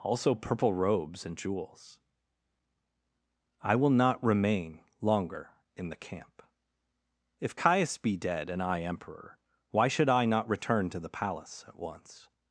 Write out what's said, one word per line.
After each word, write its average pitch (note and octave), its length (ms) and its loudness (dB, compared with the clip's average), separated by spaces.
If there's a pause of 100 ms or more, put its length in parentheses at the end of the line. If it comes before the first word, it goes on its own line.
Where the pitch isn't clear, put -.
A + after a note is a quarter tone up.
also A#2+ 320 2
purple A2+ 380 0
robes F#2 520 0
and E2 120 -8
jewels; - 600 -8 (1600)
I G2+ 140 4
will C3+ 140 6
not B2+ 340 6
remain G2+ 580 2 (180)
longer F#2+ 520 0 (240)
in F2+ 140 -6
the D#2+ 80 -8
camp; - 460 -14 (1000)
if - 160 -4
Caius F3 440 -2
be G2+ 200 -2
dead E2+ 320 -4
and F2+ 120 -4
I F2+ 200 -2
emperor, E2+ 560 -12 (340)
why A2 160 4
should C#3 220 2
I B2 160 4
not A2 220 2
return G#2 440 0
to F2+ 80 -8
the E2+ 100 -10
palace - 580 -8
at - 100 -20
once - 520 -14 (220)